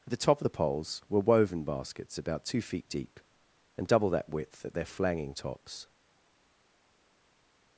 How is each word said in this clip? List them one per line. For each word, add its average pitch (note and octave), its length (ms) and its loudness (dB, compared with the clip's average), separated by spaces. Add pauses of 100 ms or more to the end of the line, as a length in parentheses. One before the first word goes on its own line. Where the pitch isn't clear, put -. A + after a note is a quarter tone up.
At A#2+ 60 -2
the A#2+ 60 0
top - 240 4
of B2 40 -6
the B2 80 2
poles D2+ 580 -2
were G2+ 120 4
woven G2 440 4
baskets D2 540 -6
about D#2 260 -4
two A#2+ 160 -2
feet - 260 -6
deep - 320 -8 (580)
and F#2 100 -4
double G#2 240 4
that E2 180 0
width - 360 -8
at - 100 -10
their E2 100 -2
flanging E2 500 -2
tops. - 520 -10 (1900)